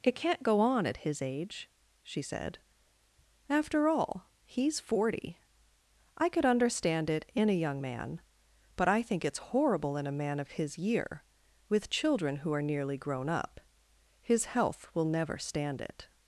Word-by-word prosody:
"It 250 -1 +4
can't 330 -2 0
go 215 -2 +5
on 240 +3 +5
at - - -2
his 150 -2 -4
age," 140 +8 -6 0.3
she - - -6
said. - - -7 0.9
"After 300 +1 +3
all, 315 0 +1 0.2
he's 290 +4 0
forty. 220 -2 -1 0.8
I 325 +1 +3
could 335 -4 +2
understand 235 -11 +3
it 155 -1 -1
in 215 0 +4
a - - +5
young 150 -6 -1
man, 130 +6 -7 0.6
but 180 -1 +4
I 215 +5 +5
think 210 -8 -2
it's 150 - -1
horrible 220 - +1
in 145 -1 -3
a - - -3
man 145 0 -3
of 140 -1 -6
his 150 -4 -4
year, 215 +7 -1 0.5
with 210 -1 +2
children 255 - +2
who 150 +2 -3
are 145 0 0
nearly 140 -2 -1
grown 135 +1 -4
up. 170 - -3 0.6
His 230 -2 +3
health 235 -2 -1
will 165 -1 +1
never 160 0 -1
stand 145 -4 -3
it." - - -12
170 Hz, 165 wpm, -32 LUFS, 145-240 Hz, 0.9 s, go